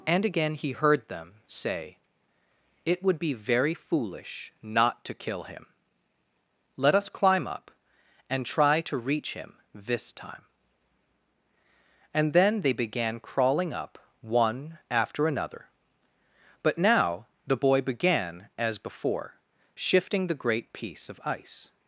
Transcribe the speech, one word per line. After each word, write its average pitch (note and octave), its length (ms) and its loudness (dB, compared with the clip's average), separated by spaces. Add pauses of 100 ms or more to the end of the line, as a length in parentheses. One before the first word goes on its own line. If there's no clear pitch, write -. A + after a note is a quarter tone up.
And F#3 180 2
again D#3+ 300 0
he C#3+ 160 -4
heard D3 360 2
them F2 280 -12 (120)
say: E2+ 500 -6 (880)
"It F3 180 0
would F#3 160 2
be D#3+ 140 -2
very B2 400 2
foolish - 880 -4
not A2+ 440 2
to - 80 -6
kill F#2+ 300 -6
him. - 240 -14 (1080)
Let C#3 180 4
us G3+ 140 0
climb F#3+ 380 2
up, - 220 -10 (600)
and C3 160 -2
try D3 360 4
to D#3+ 160 -4
reach C3 360 -2
him D#2 240 -10 (160)
this A2 400 -4
time." - 320 -14 (1700)
And D#3 180 2
then G3 300 4
they D3 100 4
began A#2 480 -2
crawling C#3 540 2
up D#2+ 260 -8 (220)
one A#2+ 580 0 (100)
after B2 380 0
another. G#2+ 400 -4 (960)
But D#3 140 2
now C#3+ 500 2 (180)
the C3+ 120 2
boy C3+ 240 4
began A#2+ 680 -2 (100)
as A2+ 220 -2
before, - 560 -4 (400)
shifting F#3 520 2
the E3 80 -2
great A#2+ 360 -2
piece - 380 -8
of G2+ 160 -12
ice. - 460 -8 (180)